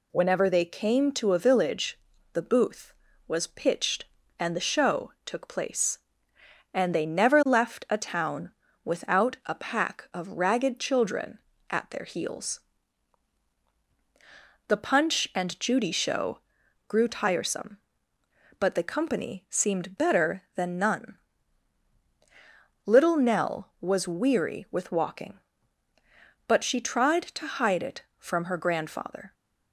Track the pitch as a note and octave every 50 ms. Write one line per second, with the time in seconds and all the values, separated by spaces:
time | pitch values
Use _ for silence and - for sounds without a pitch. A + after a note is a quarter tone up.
0 | _ _ - F3 F3+ F#3 F#3 F3 G3 F#3+ F3+ F3 E3+ E3+ - - - G#3+ A#3 C4+
1 | C#4+ C#4+ C#4 - A#3 G3+ F3+ F3 F3+ B3 C4+ A3+ E3 D3 F2+ - - - - _
2 | _ _ _ _ _ _ _ E3+ - - - B3+ A3 - - - - - _ _
3 | _ _ _ _ _ - D#3+ E3 E3+ - _ - - - - - - - - -
4 | - _ _ _ _ _ _ - F3 E3+ E3+ F3 - - - D4+ C#4+ A3 D#3+ -
5 | - - _ _ _ - - E3+ - - - F3 - - - - - - - _
6 | _ _ _ _ _ _ _ _ - - - _ _ _ - F3+ F#3 F3+ E3+ E3
7 | D#3 D#3+ D#3+ F3+ G#3 B3 C#4+ D4+ C#4+ C4+ B3+ A3+ A#3+ A#3 - - - - A3 G#3+
8 | - - - E3+ D#3+ D3+ C#3+ C#3 F3 E3+ _ _ _ _ _ _ _ - E3+ E3+
9 | - - F3+ F#3+ A3 B3+ - _ _ - G#3 - - - - A3 F3+ - - -
10 | - _ - F3+ D#3+ G3 F#3+ D#3+ F3+ F#3 A3 A#3+ C4 C4+ A#3+ C4 - - C#4 B3+
11 | A#3 F3+ - - - - - - _ _ _ _ _ _ - - - _ - -
12 | - - - - G#3 - - - - - - - _ _ _ _ _ _ _ _
13 | _ _ _ _ _ _ _ _ _ _ _ _ _ _ _ _ _ _ _ _
14 | _ _ _ _ - - - - - _ _ _ _ - G#3+ G#3 - - C4+ C#4
15 | D#4 E4 - - - - _ F#3+ F3+ F3+ - _ - - B3 C4 A3+ - - -
16 | - - - - - - - - _ _ _ _ _ _ _ _ _ _ - A3
17 | A#3 A#3 - - - G3+ F3+ E3 - - - - - - G#3 _ _ _ _ _
18 | _ _ _ _ _ _ _ _ _ _ _ _ G3+ F#3 - - E3+ - - D4+
19 | E4 D#4 B3 F#3 - - - F#3 _ _ - - - G#3 G3 F#3 F3 F#3 F#3+ -
20 | D4 F4 D4 F3+ D#3+ E3 F#3+ F#3+ _ _ _ - F3+ F3+ F3 F3+ G3 G#3+ F#3 -
21 | - - - _ _ _ _ _ _ _ _ _ _ _ _ _ _ _ _ _
22 | _ _ _ _ _ _ _ - - - - - _ _ _ _ _ G3 G#3+ C4
23 | D4+ E4+ E4+ D4+ B3+ A#3+ A3 F3+ C#3+ - - - - _ _ _ - F3 G3 F#3+
24 | - F3+ E3+ E3+ A#3 C#4 C4 G3 D#3 - - - G3+ _ - F3 F#3 - F#3 E3
25 | D#3 - - - - - - - _ _ _ _ _ _ _ _ _ _ _ _
26 | _ _ _ - - - _ _ _ - A#3 G#3+ - - - B3 A3+ - - A#3+
27 | B3 C#4+ E4 F4 E4+ - _ - D#4 C#4 - - B3+ G#3+ F#3 E3+ - - - -
28 | _ _ _ _ - - - E3+ E3+ F3 F#3 D#3+ - F3 E3+ D#3+ D#3+ D#3 - -
29 | - - - - - G3 _ _ _ _ _ _ _ _